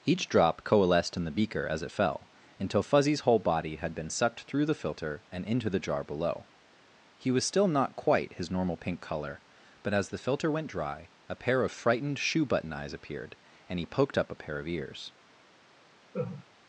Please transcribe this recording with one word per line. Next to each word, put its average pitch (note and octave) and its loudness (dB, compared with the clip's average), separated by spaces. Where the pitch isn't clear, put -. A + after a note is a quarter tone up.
Each F3 2
drop E2+ 4
coalesced F2+ 4
in F2 -2
the D2+ -4
beaker E2 -2
as D#2+ -4
it D2 -8
fell - 0
until G2 0
Fuzzy's C#3+ 4
whole A#2 4
body D#2+ 0
had D#2+ -6
been D#2+ -6
sucked - -2
through D3 -2
the D#3 0
filter D2+ -6
and F#2 -8
into G#2+ 0
the F2+ 0
jar C#2+ -2
below. D#2 -4
He C3 -2
was B2+ 2
still G3 2
not C#3+ 2
quite A2+ 2
his F2+ -6
normal F#2 0
pink F2 -6
color, D2+ -6
but G2+ -2
as G2+ 0
the G2 -6
filter C#3+ -2
went D#3 -4
dry, D#2+ -6
a F#2 -6
pair B2 2
of F2+ 0
frightened B2+ 0
shoe D#3+ 0
button D#2+ 0
eyes D2 -8
appeared C#2 -10
and F#2 -4
he E2 -2
poked - 0
up E2+ 0
a - -12
pair D2+ -8
of D2 -8
ears. - -8